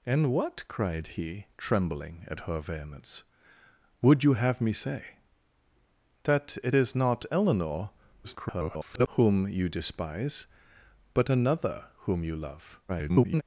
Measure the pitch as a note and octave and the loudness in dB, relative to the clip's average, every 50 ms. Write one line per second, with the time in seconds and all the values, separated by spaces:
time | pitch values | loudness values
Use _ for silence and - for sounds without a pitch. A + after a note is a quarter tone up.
0 | _ B2 B2+ D3+ D#3 C3 B2 E3 C4+ F4 - - - - - - G#2+ F2+ E2 D#2+ | _ 0 0 2 2 2 2 0 -2 -2 -6 -12 -14 -12 -4 -2 -2 0 0 -4
1 | D#2+ - - - E2+ D#2+ F2 G2+ G2 _ _ - - - A#2+ G2+ F#2 E2 D2+ C#2+ | -6 -6 -6 -6 -6 -6 -6 -10 -12 _ _ -14 -2 0 2 2 2 0 -2 -4
2 | D2 D#2 E2 D#2+ - - D#2 E2+ - - E2 D#2+ D2 E2+ E2 D#2 D2 D2+ D2 C#2 | -8 -12 -14 -16 -12 -10 -10 -10 -6 -6 -6 -4 -4 -6 -8 -8 -8 -12 -14 -12
3 | - - - - - _ _ _ _ - - - - - _ _ _ _ _ _ | -8 -8 -8 -8 -10 _ _ _ _ -20 -20 -20 -20 -20 _ _ _ _ _ _
4 | - B2+ D3 C3+ C#3 D3 C3+ G#2 A#2+ B2+ B2 - A#2 A2 G#2 - - C3+ D3 A2 | 6 6 6 8 6 4 4 4 2 0 0 0 0 -2 -2 -2 -6 -6 -8 -8
5 | - - - _ _ _ _ _ _ _ _ _ _ _ _ _ _ _ _ _ | -10 -16 -20 _ _ _ _ _ _ _ _ _ _ _ _ _ _ _ _ _
6 | _ _ _ _ _ - D3 C#3+ C#3+ - - - - B2 B2+ C#3 C3 - - B2+ | _ _ _ _ _ 2 2 2 0 -4 -10 -4 -2 2 4 4 4 2 0 0
7 | C3 B2 A#2+ - - - C#3+ F3 G#3+ G3 C3 F#2 E2+ D#2 D2 E2 G#2 - _ _ | 2 2 0 0 -4 -2 0 0 2 2 2 2 0 -2 -4 -6 -6 -8 _ _
8 | _ _ _ - - - - - - - - F2+ E2 D#2+ - D#2 - - - - | _ _ _ -16 -12 -12 -12 -8 -8 -6 -4 -4 -4 -4 -4 -8 -10 -10 0 0
9 | A2+ - - - A#2 G#2+ G2+ G2 F#2+ G2 G2 F#2 F2+ F2 - - - - - - | 0 2 4 4 6 6 6 4 2 0 0 0 -2 0 -2 -2 -4 -4 -4 -6
10 | F2 D#2 D2+ F2+ B2 D3+ - - - _ - - _ - - - - - - _ | -6 -6 -4 -4 -4 -4 -4 -6 -10 _ -20 -20 _ -20 -20 -20 -20 -20 -20 _
11 | _ _ _ - - - C3+ B2 A#2+ B2+ D#3 E3 - G2 C#2+ - - - _ _ | _ _ _ 0 2 4 4 4 4 2 2 0 -2 -4 -4 -6 -14 -20 _ _
12 | - - F#2+ E2+ E2 D#2+ D#2+ D#2 D#2 C#2 C#2+ D#2+ - - - - _ - F#2 E2 | -2 -2 0 0 0 -2 -4 -4 -6 -8 -10 -14 -18 -20 -20 -20 _ -6 -4 -4
13 | D2+ D2+ F2 - B2 - - D#3 - | 0 4 4 4 4 4 0 -2 0